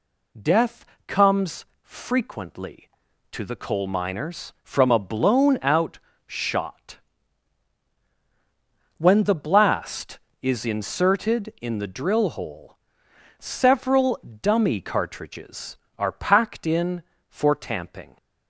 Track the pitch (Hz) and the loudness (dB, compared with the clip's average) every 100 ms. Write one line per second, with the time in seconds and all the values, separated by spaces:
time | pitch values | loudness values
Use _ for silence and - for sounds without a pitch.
0 | _ _ _ 113 104 196 240 - - _ | _ _ _ -6 2 2 2 -4 -20 _
1 | - - 196 196 185 - - _ _ - | -6 4 4 4 -2 -6 -18 _ _ -18
2 | - 254 - - 87 - 92 - _ _ | -2 -2 -2 -10 -10 -8 -10 -12 _ _
3 | _ _ _ - 101 120 - 101 98 92 | _ _ _ -10 -8 -8 -4 -2 -2 -4
4 | 90 95 151 170 - _ _ - 127 113 | -4 -6 -8 -10 -18 _ _ 2 4 4
5 | 95 110 160 254 285 269 135 160 165 - | 2 0 2 4 4 2 2 0 0 -8
6 | _ _ _ - - 98 82 _ - - | _ _ _ -8 -4 -2 -4 _ -20 -20
7 | _ _ _ _ _ _ _ _ _ _ | _ _ _ _ _ _ _ _ _ _
8 | _ _ _ _ _ _ _ _ _ _ | _ _ _ _ _ _ _ _ _ _
9 | 165 208 202 160 151 196 202 90 - - | 4 4 2 0 2 4 4 2 -4 -14
10 | - - _ _ 131 117 117 107 104 - | -14 -18 _ _ -2 -2 -2 -4 -6 0
11 | 180 190 220 233 202 _ 120 110 101 95 | 2 2 0 -2 -4 _ -6 -4 -6 -4
12 | 156 220 196 107 85 73 71 _ _ _ | -2 0 0 -4 -8 -10 -20 _ _ _
13 | _ _ - _ - - 254 262 254 269 | _ _ -20 _ -14 2 4 4 2 2
14 | 262 233 120 107 202 226 208 107 - 107 | 2 -2 -10 -4 0 2 2 -2 -2 -2
15 | 87 - 80 - - - - - _ - | -2 -8 -14 -14 -16 -16 -16 -18 _ -6
16 | 101 - - 202 226 - 160 165 175 175 | -6 -4 2 2 2 -6 -2 -2 -2 -6
17 | _ _ _ - 147 147 - 104 87 - | _ _ _ -2 0 0 -4 -6 -6 -14
18 | 71 64 _ _ | -18 _ _ _